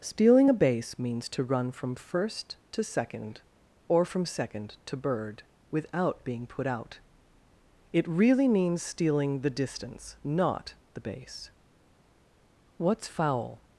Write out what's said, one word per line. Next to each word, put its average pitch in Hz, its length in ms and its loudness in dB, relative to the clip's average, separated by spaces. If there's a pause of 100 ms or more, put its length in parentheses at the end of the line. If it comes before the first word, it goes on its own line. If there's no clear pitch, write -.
"Stealing 254 460 8
a 269 60 6
base 127 440 2
means 120 300 -4
to - 160 -4
run 127 280 0
from 127 220 -6
first - 600 -6 (160)
to 220 120 -4
second, 113 580 -6 (480)
or 175 160 4
from 185 180 -2
second 107 640 -6
to - 100 -8
bird, 110 480 -6 (260)
without 156 540 -4
being 120 240 -8
put - 180 -6
out. 120 360 -6 (920)
It 165 160 0
really 240 400 4
means 180 340 2
stealing 143 600 0
the 143 80 0
distance, - 760 -8
not 156 520 -2 (180)
the 120 80 -14
base." - 500 -12 (1300)
"What's 185 300 0
foul?" 123 580 -2 (120)